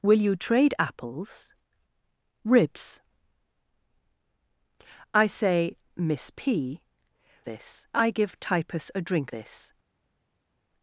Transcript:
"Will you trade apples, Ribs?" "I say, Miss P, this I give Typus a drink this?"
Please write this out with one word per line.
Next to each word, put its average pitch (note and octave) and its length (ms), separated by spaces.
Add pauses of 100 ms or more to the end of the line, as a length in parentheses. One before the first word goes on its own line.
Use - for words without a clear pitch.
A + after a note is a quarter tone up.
"Will G#3+ 160
you G3+ 160
trade B3 440
apples, - 720 (880)
Ribs?" - 580 (2000)
"I G#3+ 140
say, F3 500 (180)
Miss D#3 400
P, C#3+ 500 (600)
this - 460
I A3+ 200
give G#3 280
Typus - 560
a G3 60
drink E3 320
this?" - 420 (1080)